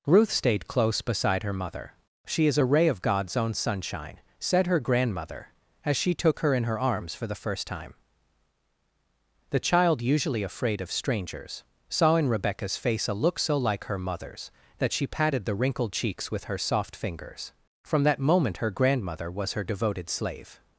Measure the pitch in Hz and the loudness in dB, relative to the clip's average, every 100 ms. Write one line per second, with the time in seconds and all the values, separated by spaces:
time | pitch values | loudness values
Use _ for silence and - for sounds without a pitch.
0 | - 185 226 - 131 104 - - 113 - | 8 6 6 2 2 2 0 2 2 2
1 | - 104 110 95 104 95 90 69 - _ | -2 0 2 0 0 -2 -4 -8 -12 _
2 | _ _ - - 151 135 127 147 170 101 | _ _ -8 2 4 4 4 4 4 2
3 | 123 98 95 123 113 107 - 98 - 85 | 0 0 0 0 0 -2 -2 -2 -4 -8
4 | 76 - _ _ - 180 180 175 120 123 | -10 -14 _ _ 0 2 4 0 2 2
5 | 127 90 - 73 - _ _ _ 151 143 | 2 -2 -6 -10 -14 _ _ _ -2 0
6 | 180 170 165 - 156 131 117 110 127 113 | 0 2 2 2 2 2 2 0 0 0
7 | 85 - 107 101 110 98 - 82 - - | -4 -8 -6 -4 -4 -4 -6 -8 -10 -16
8 | _ _ _ _ _ _ _ _ _ _ | _ _ _ _ _ _ _ _ _ _
9 | _ _ _ _ _ 131 - 175 175 139 | _ _ _ _ _ -2 2 4 4 2
10 | 117 147 165 120 95 - 120 101 92 - | 2 2 2 -2 -4 -2 -2 -2 -4 -4
11 | - 113 90 73 - - _ _ _ - | -2 -2 -2 -10 -10 -14 _ _ _ 2
12 | 160 165 139 110 98 - 101 - 131 113 | 4 4 2 2 0 -2 -6 -2 -2 0
13 | - 101 151 - - 147 120 104 - 98 | -2 0 0 0 0 2 2 -2 -4 -4
14 | 92 87 - - - _ _ _ 127 - | -2 -4 -8 -12 -18 _ _ _ -2 -2
15 | 139 - 156 139 104 101 131 131 117 - | -4 0 0 0 -2 0 0 0 -4 -2
16 | 110 - - 107 - 95 - 117 98 - | -4 -4 -6 -6 -4 -6 0 -2 -2 -6
17 | 101 80 - - - _ _ _ - 151 | -6 -6 -12 -14 -16 _ _ _ -2 2
18 | 143 139 139 180 127 82 110 92 131 135 | 2 2 2 4 2 0 -4 2 2 2
19 | 95 80 85 92 98 107 95 98 110 101 | -2 -6 -6 -4 -4 -4 -4 -2 -2 -2
20 | 85 - 104 69 - - _ | -6 -4 -4 -6 -14 -20 _